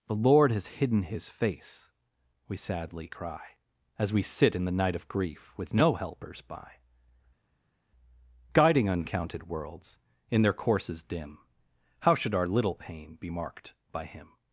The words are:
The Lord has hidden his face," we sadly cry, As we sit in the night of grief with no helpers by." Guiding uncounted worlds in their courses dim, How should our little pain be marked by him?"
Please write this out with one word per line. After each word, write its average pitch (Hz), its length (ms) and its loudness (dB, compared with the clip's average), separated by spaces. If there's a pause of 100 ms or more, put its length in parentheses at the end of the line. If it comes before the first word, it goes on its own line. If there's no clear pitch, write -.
The 110 80 -2
Lord 131 360 6
has 104 160 -2
hidden 117 360 2
his 85 260 -8
face," - 600 -6 (560)
we 98 100 -6
sadly 82 500 -6
cry, - 500 -12 (400)
As 101 160 0
we 107 80 4
sit - 340 2
in 90 100 -2
the 92 60 -2
night 92 240 0
of - 120 -10
grief - 500 -6
with - 160 -8
no 143 220 4
helpers - 460 -10
by." - 320 -14 (1800)
Guiding 151 360 6
uncounted 87 580 -4
worlds 80 500 -10 (320)
in 113 120 2
their 104 120 4
courses 92 500 -2
dim, 76 360 -10 (600)
How 165 160 4
should 101 200 -2
our 90 120 2
little 101 280 0
pain 78 400 -14
be 85 140 -12
marked 85 460 -8 (180)
by 80 140 -8
him?" - 340 -18 (140)